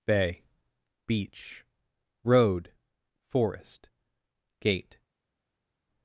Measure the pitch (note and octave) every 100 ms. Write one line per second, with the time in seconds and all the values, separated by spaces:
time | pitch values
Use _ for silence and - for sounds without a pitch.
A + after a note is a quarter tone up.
0 | - G#2 F2+ F2+ _ _ _ _ _ _
1 | - A2+ F#2+ - - - _ _ _ _
2 | _ _ A#2 B2 A2+ F2+ E2+ _ _ _
3 | _ _ _ C3+ G#2+ F#2+ - - _ _
4 | _ _ _ _ _ _ G#2+ F#2 - -
5 | _ _ _ _ _ _ _ _ _ _